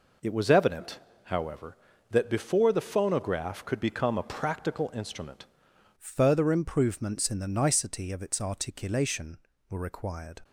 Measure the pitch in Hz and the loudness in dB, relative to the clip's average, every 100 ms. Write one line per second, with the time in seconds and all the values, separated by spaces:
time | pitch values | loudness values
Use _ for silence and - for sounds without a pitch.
0 | _ _ 113 110 104 165 170 82 - - | _ _ -2 0 8 8 8 -2 -10 -16
1 | - _ - 90 80 76 80 - _ _ | -18 _ -4 -2 -2 -8 -14 -16 _ _
2 | _ 113 - 123 - 185 226 190 - 214 | _ 0 2 -2 2 4 4 2 0 0
3 | 202 160 104 87 82 95 - 120 117 - | 2 0 0 -2 -2 -8 -6 -2 -2 0
4 | 123 110 - - 151 160 165 - 151 117 | 0 0 -4 -4 -4 -2 -4 -2 -6 -6
5 | 104 - 78 65 - _ _ _ _ _ | -8 -10 -12 -14 -20 _ _ _ _ _
6 | - - 131 151 156 165 160 - 120 104 | -10 2 4 4 2 2 0 2 2 2
7 | 107 104 - 101 98 98 147 - 104 - | -4 -2 -2 -2 -2 2 2 2 -2 -8
8 | 92 95 95 - 98 98 - - 98 117 | -6 -6 -4 -4 -2 -4 -8 -6 -2 0
9 | 139 - 80 85 _ _ _ 92 90 - | 0 -2 -8 -14 _ _ _ -6 -6 -6
10 | 101 85 80 82 - | -8 -6 -12 -16 -20